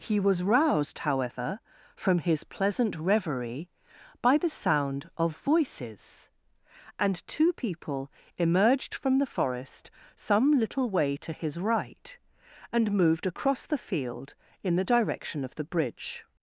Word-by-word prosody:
He 210 -2 0
was 195 -2 +3
roused, 215 - +3
however, 135 - -2 0.4
from 185 -3 +2
his 160 -2 +1
pleasant 205 +3 0
reverie 155 - -1 0.5
by 255 +5 +5
the 345 - +1
sound 140 - 0
of 165 -2 -1
voices, 255 - -1 0.7
and 195 -3 0
two 320 +3 +3
people 160 - -5 0.3
emerged 190 +10 +3
from 265 -1 +2
the 280 - +3
forest 130 - -4 0.2
some 240 +9 +3
little 250 +2 0
way 145 -8 +1
to 160 - -6
his 155 -1 -5
right 230 - -2 0.5
and 230 -3 +2
moved 165 -3 +3
across 270 - 0
the 300 - -1
field 135 - -5 0.3
in 175 -3 +1
the 190 - +1
direction 220 - 0
of 130 - -8
the 155 - -5
bridge. 160 -6 -3
180 Hz, 135 wpm, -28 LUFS, 150-235 Hz, 0.7 s, by